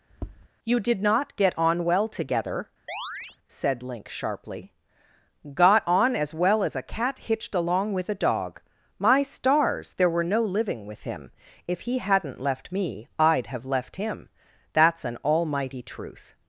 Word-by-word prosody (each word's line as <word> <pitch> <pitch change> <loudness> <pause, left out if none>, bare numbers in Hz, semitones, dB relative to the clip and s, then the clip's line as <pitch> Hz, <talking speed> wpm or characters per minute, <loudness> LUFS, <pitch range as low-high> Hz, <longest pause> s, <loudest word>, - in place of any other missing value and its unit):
"You 240 +1 +2
did 205 -2 0
not 220 +6 +2
get 190 -5 +2
on 165 +1 +2
well 185 +6 +2
together?" - - -3 0.8
said 135 -3 -2
Link 125 -4 -9
sharply. - - -7 0.8
"Got 185 +5 +7
on 195 +9 +4
as 150 +1 -2
well 190 +5 +3
as - - -1
a - - -2
cat 255 +4 -3
hitched 225 -2 -2
along 185 +4 +1
with 185 +1 -3
a 210 - -1
dog. - - -1 0.4
My 255 +7 +5
stars! 280 +1 +1
there 180 -1 +3
were 170 0 0
no 210 +7 +1
living 200 - -2
with 105 - -12
him. - - -8 0.4
If 180 -1 -3
he 250 +1 -2
hadn't 190 - 0
left 135 +5 -3
me, 185 - -4
I'd 155 -7 +4
have 125 0 -7
left 130 +4 -3
him 210 +2 -5 0.4
that's 165 +1 +5
an 120 -1 -4
almighty 140 -4 -1
truth." - - -11
180 Hz, 155 wpm, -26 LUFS, 150-215 Hz, 0.8 s, Got